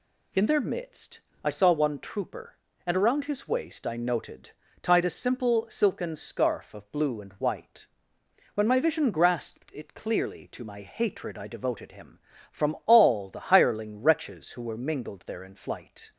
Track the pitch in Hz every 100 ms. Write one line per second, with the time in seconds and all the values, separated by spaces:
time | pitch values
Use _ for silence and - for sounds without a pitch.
0 | _ _ _ 190 214 302 196 110 - -
1 | - - _ _ 151 - 180 156 151 147
2 | - 208 175 - - _ _ _ - 180
3 | 208 285 285 277 - 120 80 - 123 117
4 | 120 120 - 67 - _ _ _ - 175
5 | 170 - 254 254 247 233 - - 202 196
6 | 170 156 - - 143 87 - 104 - 147
7 | 151 110 98 95 127 104 _ - - _
8 | _ _ _ _ _ - 214 254 311 311
9 | 277 156 175 170 - _ - 139 - -
10 | 220 214 120 87 87 - 110 104 101 -
11 | 233 - 113 101 101 107 127 113 98 104
12 | 78 - _ - - - 151 - - 233
13 | 156 110 98 101 - 185 135 110 107 104
14 | 131 151 - 87 - - 117 113 135 147
15 | 110 98 - 92 95 95 - 98 87 -
16 | -